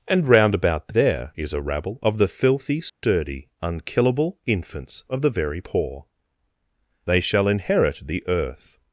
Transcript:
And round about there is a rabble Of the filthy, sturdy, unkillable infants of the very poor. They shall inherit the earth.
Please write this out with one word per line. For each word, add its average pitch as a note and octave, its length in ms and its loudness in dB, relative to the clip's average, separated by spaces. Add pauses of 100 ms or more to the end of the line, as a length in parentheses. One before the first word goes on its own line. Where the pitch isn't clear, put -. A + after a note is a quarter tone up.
And F#3 200 2
round G#2+ 280 8
about E2+ 340 0
there G2 460 0
is D2+ 180 -6
a D2 80 -2
rabble D2 400 -6
Of G#2+ 160 0
the G#2 100 4
filthy, C#3 540 -2
sturdy, D2 680 -4 (120)
unkillable B2 840 -2
infants E2 640 -6
of C3 120 -4
the D3 80 0
very E2 320 -4
poor. C#2+ 460 -4 (1000)
They F2+ 160 2
shall G2+ 280 2
inherit G#2 560 0
the D#2+ 220 -6
earth. D#2 520 -4 (140)